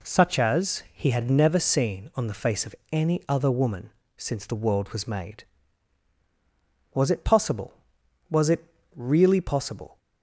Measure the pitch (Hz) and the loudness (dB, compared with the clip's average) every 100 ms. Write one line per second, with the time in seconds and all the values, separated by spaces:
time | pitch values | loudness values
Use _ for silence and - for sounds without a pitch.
0 | - - 175 - 113 139 190 - - - | -2 2 2 2 2 2 -2 -8 -12 -4
1 | 143 120 120 135 156 170 - - 117 95 | -2 0 2 4 4 2 0 0 -2 -4
2 | 101 - 117 104 123 104 110 - _ 156 | -10 -6 -6 -2 -2 -2 -6 -12 _ -2
3 | 160 175 - 139 139 123 127 95 85 _ | 0 -2 -2 0 0 2 0 -2 -10 _
4 | _ _ - 110 - 110 110 101 98 107 | _ _ -8 -8 -6 -2 0 0 -2 -6
5 | - 101 90 - - _ _ _ _ _ | -6 -8 -8 -14 -20 _ _ _ _ _
6 | _ _ _ _ _ _ _ _ _ 131 | _ _ _ _ _ _ _ _ _ -2
7 | 139 170 - 220 - 113 95 _ _ _ | 0 0 4 2 4 -6 -6 _ _ _
8 | _ _ _ 156 151 165 - _ _ - | _ _ _ 0 2 0 -2 _ _ -10
9 | 123 156 185 190 - 139 - 101 - _ | 0 4 6 4 0 -4 -4 -12 -16 _
10 | _ _ | _ _